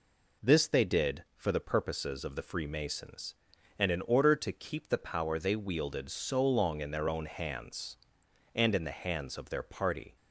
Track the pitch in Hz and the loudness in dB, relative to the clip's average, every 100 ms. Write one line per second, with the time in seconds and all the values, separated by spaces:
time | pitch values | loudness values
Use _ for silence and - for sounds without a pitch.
0 | _ _ _ _ 107 156 - 139 98 87 | _ _ _ _ 6 6 6 2 4 4
1 | 71 69 - _ 104 82 - 113 - - | 2 -2 -12 _ 0 0 2 0 0 -6
2 | 71 67 80 69 - 90 73 76 73 - | -4 -4 -4 -6 -4 -4 -4 -4 -6 -8
3 | - - - - _ _ _ - 98 87 | -10 -12 -14 -14 _ _ _ 0 2 2
4 | - 123 147 143 - - - 156 _ - | 4 6 6 4 -2 -8 -8 -8 _ -2
5 | - 85 80 80 90 107 98 82 71 69 | -2 -2 0 0 0 0 0 -2 -2 -4
6 | 67 - - 131 135 123 90 76 73 76 | -8 -8 -2 0 2 4 2 0 -4 -2
7 | 80 80 78 - 80 62 57 - - - | 0 -2 -4 -6 -6 -6 -10 -12 -12 -14
8 | _ _ _ _ _ - 113 98 78 - | _ _ _ _ _ 0 2 2 -2 -6
9 | 92 80 67 - - 76 - - 95 78 | -4 -4 -4 -10 -6 -6 -6 -2 -2 -2
10 | - _ _ | -8 _ _